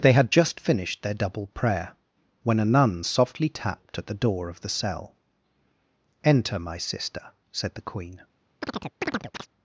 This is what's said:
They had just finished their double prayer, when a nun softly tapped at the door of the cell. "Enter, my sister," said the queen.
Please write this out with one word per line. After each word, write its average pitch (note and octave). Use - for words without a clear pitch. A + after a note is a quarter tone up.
They C3
had B2+
just -
finished G2
their G#2
double G2+
prayer, F#2+
when A2+
a A2
nun G#2+
softly -
tapped -
at -
the G#2
door F#2+
of E2+
the G2+
cell. -
"Enter, B2
my E2
sister," -
said -
the -
queen. F2+